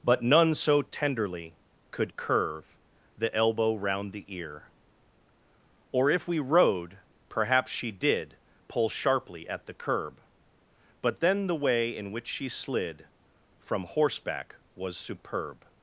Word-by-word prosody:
But 125 0 +4
none 160 +6 +7
so 145 -1 +4
tenderly 100 - -3 0.3
could - - -3
curve 80 0 -1 0.4
The 115 - -1
elbow 110 0 +3
round 100 -1 -2
the 105 -2 -10
ear: 80 -5 -10 1.2
Or 130 +2 +4
if 180 +4 +2
we 170 -2 0
rode, 100 - +3 0.3
perhaps 130 0 +2
she 115 - -2
did 95 - 0 0.3
Pull 115 -1 +1
sharply 110 -10 -1
at - - -7
the - - -10
curb; - - -3 0.8
But - - 0
then 195 +3 +3
the 170 -4 -1
way 120 -4 +2
in 100 -1 -8
which 115 +1 -6
she 135 - -3
slid 125 - -3 0.5
From - - -3
horseback 150 - -1 0.2
was 90 -1 -6
superb! - - -7
115 Hz, 135 wpm, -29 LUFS, 95-145 Hz, 1.2 s, none